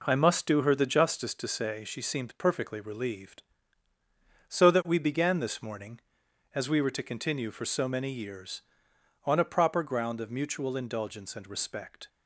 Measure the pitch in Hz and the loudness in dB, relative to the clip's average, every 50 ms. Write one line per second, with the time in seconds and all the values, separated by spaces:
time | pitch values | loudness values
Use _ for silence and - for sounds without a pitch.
0 | - - 131 139 151 170 175 - - - 151 147 131 143 143 139 139 127 - 151 | 4 4 4 6 6 6 4 4 2 2 2 4 6 4 4 4 2 4 4 4
1 | 165 160 - - - 113 - - - 110 - - 120 107 107 110 110 - - 135 | 4 4 2 -6 -6 -8 -6 -6 -6 -8 -4 -4 -4 -4 -6 -8 -10 -10 -10 -8
2 | 123 - - 143 123 113 - _ - 180 - - 113 - 110 107 101 107 101 110 | -8 -6 -4 -6 -6 -8 -10 _ 2 2 2 2 -6 -6 -6 -10 -8 -8 -6 -4
3 | 127 123 107 95 95 95 - - _ _ _ _ _ _ _ _ _ _ _ _ | -4 -4 -4 -6 -12 -18 -20 -20 _ _ _ _ _ _ _ _ _ _ _ _
4 | _ _ _ _ _ _ _ _ _ _ - - 180 175 170 185 170 170 170 170 | _ _ _ _ _ _ _ _ _ _ 4 8 8 8 8 6 2 2 0 2
5 | 147 151 139 156 165 180 190 170 127 107 - - - 110 104 101 98 107 120 - | 2 0 2 2 2 2 2 0 -2 -4 -4 -8 -8 -10 -10 -10 -12 -14 -16 -18
6 | _ _ _ _ _ _ _ _ _ _ _ 143 127 131 156 151 139 135 - - | _ _ _ _ _ _ _ _ _ _ _ -4 -2 2 2 2 2 0 -2 -4
7 | - - 123 113 - 165 151 139 117 110 - - 120 - - - 135 131 131 131 | -8 -6 -8 -6 -4 -4 -2 -2 -4 -6 -6 -6 -6 -4 -2 -2 -2 0 -2 -2
8 | 131 135 135 123 104 101 98 95 95 - - - _ _ _ _ _ _ _ _ | -4 -4 -6 -6 -8 -8 -10 -12 -12 -14 -14 -14 _ _ _ _ _ _ _ _
9 | _ _ _ _ _ 143 147 165 165 - - 180 170 160 - 175 160 147 131 120 | _ _ _ _ _ 0 2 2 2 2 4 4 4 4 2 0 -2 0 -2 -2
10 | 117 117 117 113 113 107 120 131 143 147 - - 139 131 127 135 127 113 120 113 | -2 -2 -4 -6 -6 -6 -4 -4 -4 -4 -4 -4 -4 -4 -4 -4 -4 -4 -4 -4
11 | 107 104 - 107 98 - - 110 95 95 101 - - - - 107 98 - - _ | -4 -4 -8 -12 -12 -12 -12 -12 -12 -10 -8 -8 -8 -6 -8 -10 -10 -12 -18 _
12 | - - _ _ _ | -20 -20 _ _ _